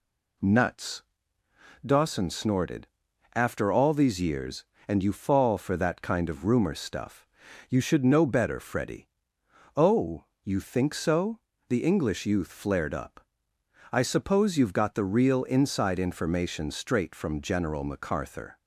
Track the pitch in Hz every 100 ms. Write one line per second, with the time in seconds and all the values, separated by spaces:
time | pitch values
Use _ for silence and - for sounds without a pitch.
0 | _ _ _ _ 98 110 113 - - -
1 | _ _ _ _ _ _ - - 120 139
2 | 156 - 87 - 110 95 73 58 - _
3 | _ _ _ 113 120 - 104 98 147 151
4 | 139 90 87 69 65 - _ _ - 101
5 | 98 95 - 139 123 98 - 90 90 -
6 | - 90 85 71 87 123 87 - - 69
7 | - - _ _ - - - 127 - 160
8 | 127 156 156 120 95 64 - - 60 57
9 | _ _ _ _ _ _ _ - 170 220
10 | 90 82 _ _ 104 98 - 123 143 -
11 | - 160 202 226 _ _ _ 123 151 202
12 | 123 85 104 101 80 - 104 95 76 78
13 | 57 - _ _ _ _ _ _ - 120
14 | 127 156 - 196 214 165 117 113 107 -
15 | 98 110 131 131 131 131 139 - 104 90
16 | 92 - 82 87 87 - 76 - - 117
17 | 80 - 87 76 - 92 82 76 71 69
18 | - 80 67 - 53 -